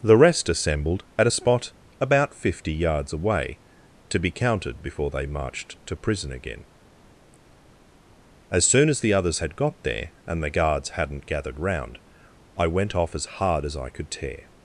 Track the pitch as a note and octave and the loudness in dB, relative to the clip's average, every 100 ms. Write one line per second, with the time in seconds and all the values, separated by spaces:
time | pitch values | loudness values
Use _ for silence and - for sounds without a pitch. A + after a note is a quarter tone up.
0 | G#2+ A2 E3 D#3+ - E2 - D2 D2+ F#2 | 8 8 8 6 -2 -2 0 0 -2 -4
1 | - - A2+ - A#2+ B2 - - - - | -4 0 2 2 2 0 -2 -16 -20 -6
2 | C3 C#3 C#3+ - G2+ - - D#2 E2 D2+ | 2 2 2 -2 -4 -2 -6 -2 0 0
3 | C#2+ D#2 G2 F#2+ C2 - - - - - | -4 -4 -2 -2 -4 -10 -20 -20 -20 -20
4 | - G2+ F2+ - B2 G#2+ C#2 B1 C#2 - | -4 -2 -2 0 0 0 -4 -8 -10 -4
5 | D2 C2+ C#2 D2 C2 - - - - F2 | -4 -4 -6 -6 -6 -10 -14 -18 -12 -6
6 | - G#2 C#2+ B1+ - A1 - _ - - | -2 -2 -6 -10 -12 -14 -18 _ -20 -20
7 | - - _ - - - - _ - _ | -20 -20 _ -20 -20 -20 -20 _ -20 _
8 | _ - - - _ F2+ - B2 D3+ C#3+ | _ -20 -20 -20 _ 2 6 6 4 4
9 | A2 G2 F2 - D#2+ - D3 - C2+ A1 | 4 4 2 -2 -6 -2 -4 -2 -6 -6
10 | - - - E2+ D2+ F2 D#2+ D2 - - | -8 -14 -8 -4 -2 2 2 0 -4 -6
11 | D2 C#2+ - D2+ C#2 C2 F2+ E2+ A#1+ B1 | -4 -6 -6 -6 -6 -6 -4 -4 -6 -14
12 | - - - - - - E2+ F2+ G2+ F#2+ | -20 -20 -20 -20 -14 -2 0 0 0 0
13 | E2 D#2+ - - F#2+ D#2 D2 C#2+ B1+ - | -2 -4 -8 -2 0 0 -2 -8 -10 -10
14 | D#2 - C2+ - - - | -12 -8 -10 -10 -18 -20